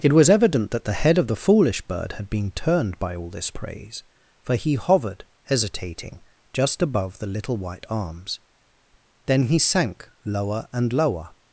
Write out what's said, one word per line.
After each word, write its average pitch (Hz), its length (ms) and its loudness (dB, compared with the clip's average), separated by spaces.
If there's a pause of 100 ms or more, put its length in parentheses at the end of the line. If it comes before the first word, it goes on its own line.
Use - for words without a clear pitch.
It 143 120 4
was 156 180 8
evident 180 400 4
that 117 140 -4
the 104 140 -2
head 165 200 4
of 135 80 0
the 110 80 0
foolish 190 480 2
bird 85 300 -6
had 101 140 -10
been 101 240 -2
turned 151 460 0
by 90 180 -4
all 85 140 -8
this 90 220 -8
praise, - 560 -12 (360)
for 127 140 -2
he 147 200 0
hovered, 120 500 0 (180)
hesitating, - 760 -4 (320)
just - 280 0
above 107 380 -2
the 107 80 -6
little 98 300 -4
white 90 340 -8
arms. 90 480 -6 (880)
Then 135 180 4
he 151 140 2
sank 143 500 -2 (160)
lower 104 460 -4
and 120 220 0
lower. 123 380 -2 (220)